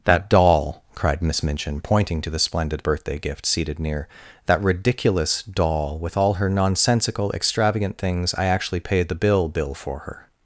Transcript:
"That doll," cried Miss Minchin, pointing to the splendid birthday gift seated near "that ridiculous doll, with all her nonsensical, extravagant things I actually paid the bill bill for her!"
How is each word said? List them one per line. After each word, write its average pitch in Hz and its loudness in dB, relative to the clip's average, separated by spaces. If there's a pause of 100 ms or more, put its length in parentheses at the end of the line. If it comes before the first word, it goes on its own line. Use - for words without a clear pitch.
"That 87 2
doll," 85 4 (120)
cried 78 0
Miss 80 -2
Minchin, 73 -4
pointing 95 0
to 76 -6
the 80 -4
splendid 78 -2
birthday 73 -2
gift 71 -6
seated 78 -2
near 76 -4 (400)
"that 90 4
ridiculous 95 0
doll, 80 -2
with 82 -4
all 98 4
her 95 0
nonsensical, 98 0
extravagant 107 0
things 90 -2
I 92 -2
actually 92 0
paid 90 0
the 90 -2
bill 98 2
bill 73 -4
for 69 -8
her!" - -14 (180)